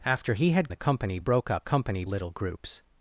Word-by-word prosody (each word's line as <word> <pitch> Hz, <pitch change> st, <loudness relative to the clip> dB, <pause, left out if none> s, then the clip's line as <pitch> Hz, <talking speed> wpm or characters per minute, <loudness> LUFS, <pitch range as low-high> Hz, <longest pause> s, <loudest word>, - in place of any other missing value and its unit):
After 130 Hz, -1 st, +2 dB
he 170 Hz, +9 st, +4 dB
had 180 Hz, -2 st, +3 dB
the -, -, -9 dB
company 110 Hz, -10 st, 0 dB
broke 125 Hz, +8 st, +2 dB
up -, -, -2 dB
company 110 Hz, -10 st, 0 dB
little 95 Hz, -2 st, -4 dB
groups. 90 Hz, 0 st, -5 dB
120 Hz, 200 wpm, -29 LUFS, 95-140 Hz, -, he